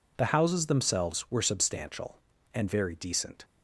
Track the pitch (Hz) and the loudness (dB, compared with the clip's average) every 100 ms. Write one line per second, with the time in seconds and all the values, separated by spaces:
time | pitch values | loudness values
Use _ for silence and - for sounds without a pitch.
0 | _ - 117 151 170 180 156 139 - 98 | _ -2 2 4 4 2 2 2 2 0
1 | 85 - - 120 - 98 - - 76 - | 0 -4 -2 -2 0 0 -2 -2 -8 -10
2 | - - _ _ _ 113 101 104 95 82 | -10 -12 _ _ _ -2 0 2 0 -4
3 | 87 87 - - - _ | -4 -4 -4 -12 -20 _